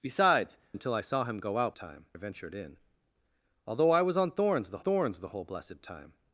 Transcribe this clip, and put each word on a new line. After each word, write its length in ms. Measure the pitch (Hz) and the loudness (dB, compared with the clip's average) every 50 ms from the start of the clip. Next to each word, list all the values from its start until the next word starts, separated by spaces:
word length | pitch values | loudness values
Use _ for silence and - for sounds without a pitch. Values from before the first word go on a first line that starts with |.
"Besides, 560 | - 135 - - 196 185 165 123 95 - - _ _ _ | -8 -6 2 4 6 6 6 4 2 -2 -10 _ _ _
until 220 | - - - 131 117 | -14 -6 -4 -2 -2
I 80 | 107 | -2
saw 240 | 98 - 135 135 123 | -2 -2 -2 -2 -2
him 120 | 120 110 | -2 -4
go 200 | 101 92 104 98 | -6 -4 -2 0
out 180 | 117 123 113 - | 0 0 -2 -4
time 320 | - 90 82 71 71 80 _ | -8 -14 -14 -14 -18 -20 _
I 40 | _ | _
ventured 380 | 82 98 104 101 - - 80 85 | -10 -10 -10 -10 -10 -12 -10 -10
in; 240 | 101 90 73 67 _ _ _ _ _ _ _ _ _ _ _ _ _ _ _ _ _ _ | -10 -10 -12 -14 _ _ _ _ _ _ _ _ _ _ _ _ _ _ _ _ _ _
although 240 | - 113 123 156 165 | -6 0 4 6 6
I 100 | 165 170 | 6 6
was 140 | 180 185 170 | 4 4 2
on 160 | 185 185 170 | 2 0 2
thorns 380 | - - 202 208 190 131 101 90 | 2 2 2 4 2 2 0 -4
the 100 | 98 92 | -10 -4
thorns 400 | - - 196 196 165 120 92 87 | -2 0 2 2 0 0 -2 -6
the 100 | 92 87 | -10 -8
whole 160 | - 101 85 | -8 -8 -8
blessed 380 | - 95 85 - - 90 - - | -6 -8 -10 -8 -10 -16 -16 -14
time. 320 | - 90 78 71 76 _ _ _ _ | -16 -16 -16 -16 -20 _ _ _ _